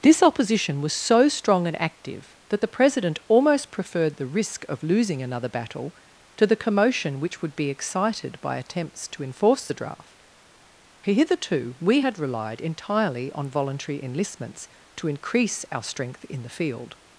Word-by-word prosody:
This 320 +6 +9
opposition 225 - +4
was 150 +1 -1
so 240 +5 +6
strong 200 - +2
and 165 - -4
active 160 0 -6
that 210 +1 -1
the 225 - +2
President 250 - +2
almost 285 +5 +5
preferred 165 -6 -2
the 140 - -6
risk 210 +11 -3
of - - -6
losing 175 - +1
another 125 0 -5
battle 120 +6 -8 0.4
to 215 - +7
the 225 - +4
commotion 205 - +1
which 170 +4 -5
would 160 -4 -5
be 145 -2 -2
excited 190 +10 -3
by - - -4
attempts 170 +5 -7
to 145 - -9
enforce 205 - +2
the - - -4
draft; - - -12 0.8
hitherto 200 - +1
we 220 +11 +5
had 260 - 0
relied 115 -6 -5
entirely 160 - -2
on 145 -2 -6
voluntary 140 +1 -4
enlistments 145 +11 -6 0.3
to 165 - -5
increase 205 +9 -1
our 135 -4 -5
strength 130 +5 -7
in 135 -4 -10
the 120 - -13
field. 120 -5 -6
165 Hz, 160 wpm, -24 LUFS, 135-220 Hz, 0.8 s, This